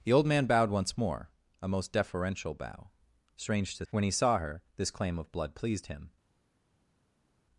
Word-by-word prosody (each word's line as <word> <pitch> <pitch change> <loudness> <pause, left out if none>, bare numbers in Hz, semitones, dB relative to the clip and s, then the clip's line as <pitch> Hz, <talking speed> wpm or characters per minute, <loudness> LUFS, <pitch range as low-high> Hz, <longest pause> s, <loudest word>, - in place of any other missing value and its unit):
The 115 - +3
old 145 +3 +8
man 145 -3 +4
bowed 115 -3 +6
once 95 -2 0
more, - - -2 0.3
a 95 - -6
most 95 -1 -2
deferential 95 -3 -1
bow. - - -12 0.5
Strange 100 -4 -2
to - - -7
when 105 -2 +1
he 100 - +2
saw 115 +3 +5
her, 80 +1 -7
this 95 -2 -1
claim 90 -5 -3
of 80 0 -11
blood 75 -4 -5
pleased 110 -6 -3
him. 80 +4 -12
95 Hz, 175 wpm, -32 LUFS, 90-110 Hz, 0.5 s, old